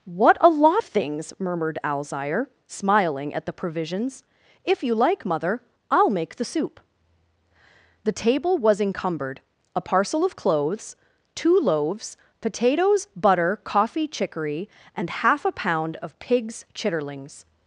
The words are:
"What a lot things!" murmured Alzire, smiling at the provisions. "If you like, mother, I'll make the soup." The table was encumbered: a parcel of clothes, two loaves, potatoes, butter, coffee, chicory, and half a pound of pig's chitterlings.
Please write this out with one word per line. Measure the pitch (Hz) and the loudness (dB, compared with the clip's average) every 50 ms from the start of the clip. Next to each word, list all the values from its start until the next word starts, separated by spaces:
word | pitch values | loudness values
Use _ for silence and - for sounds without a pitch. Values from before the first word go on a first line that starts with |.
| _ | _
"What | 185 170 175 220 311 392 - | -12 -2 4 4 4 6 8
a | - 349 | 6 6
lot | 330 294 294 311 349 440 | 6 6 4 4 4 4
things!" | - - - 208 131 143 147 151 160 - - _ | -2 0 -2 -2 -2 -2 -4 -6 -8 -10 -8 _
murmured | 190 185 175 170 160 156 147 - | -4 -4 -2 -2 -2 -4 -4 -4
Alzire, | - 151 143 143 147 - 156 139 139 143 156 208 277 - _ _ _ | -4 -4 -4 -4 -6 -6 -8 -6 -4 -2 -2 -2 -4 -4 _ _ _
smiling | _ - - 202 196 202 214 190 165 139 135 143 147 | _ -14 -4 0 2 4 4 4 2 -2 -4 -6 -6
at | - - _ | -6 -6 _
the | - - | -8 -10
provisions. | - - 175 151 165 160 156 180 196 233 262 - - _ _ _ _ _ _ _ _ _ | -6 -8 -6 -4 -6 -6 -4 -4 -4 -4 -6 -6 -12 _ _ _ _ _ _ _ _ _
"If | 330 381 - 311 | -2 -2 0 0
you | 240 226 | -2 2
like, | 214 240 311 392 - - | 2 2 2 0 -2 -2
mother, | 202 165 156 160 175 214 254 _ _ _ _ _ _ | -4 -4 -2 -2 -2 -4 -4 _ _ _ _ _ _
I'll | 269 339 415 339 | 2 2 2 2
make | 214 175 165 - - | 2 -2 -4 -6 -6
the | - 240 | -8 -8
soup." | - - 330 277 - _ - _ _ _ _ _ _ _ _ _ _ _ _ _ _ _ _ _ _ _ _ _ _ _ _ _ | -4 -4 -4 -4 -4 _ -16 _ _ _ _ _ _ _ _ _ _ _ _ _ _ _ _ _ _ _ _ _ _ _ _ _
The | 214 | -6
table | - - - 226 262 285 262 349 381 311 | -6 0 0 0 0 2 2 0 0 2
was | 214 220 214 190 | 4 2 2 4
encumbered: | 214 196 185 - - 185 170 147 139 131 135 - _ _ _ _ _ _ _ | 0 -2 -2 -4 -4 -4 -4 -4 -6 -8 -8 -12 _ _ _ _ _ _ _
a | 180 | -8
parcel | - - 196 185 202 - - 311 339 | -4 2 2 2 2 2 0 0 0
of | 381 - | -2 -2
clothes, | - - 196 160 147 143 151 190 226 - - - _ _ _ _ _ _ _ _ | -2 0 0 0 2 0 -2 -4 -6 -10 -18 -20 _ _ _ _ _ _ _ _
two | - - 330 359 392 | -2 2 4 4 4
loaves, | 311 202 160 151 147 151 190 220 - - - _ _ _ _ _ | 4 2 2 2 0 -2 -4 -6 -10 -16 -16 _ _ _ _ _
potatoes, | - 226 - - 233 247 277 320 359 392 415 392 - _ _ | -8 -6 -4 0 0 2 2 4 2 2 2 2 0 _ _
butter, | 175 160 208 185 175 170 170 208 - _ | 2 4 4 4 4 2 0 -2 -4 _
coffee, | - - 202 214 226 - 320 311 | -2 0 0 0 2 -2 -4 -4
chicory, | 294 - - 208 170 - 165 156 151 147 156 202 _ _ _ _ - _ | -4 -2 -4 -4 -4 -4 -6 -4 -4 -4 -6 -8 _ _ _ _ -12 _
and | - 175 160 | -6 -6 -6
half | - - - 226 285 285 - | -6 0 2 2 2 2 0
a | 392 | -4
pound | - - - 190 165 160 160 160 156 - | -4 -2 -2 -2 0 0 -2 -4 -6 -8
of | - 160 _ _ | -12 -14 _ _
pig's | - - 247 254 226 220 220 - - _ _ | -2 0 0 0 0 -4 -12 -14 -18 _ _
chitterlings. | - - 202 165 160 147 143 143 139 135 143 - - - _ _ _ _ | -6 -4 -4 -2 -2 -6 -6 -10 -12 -14 -16 -18 -20 -20 _ _ _ _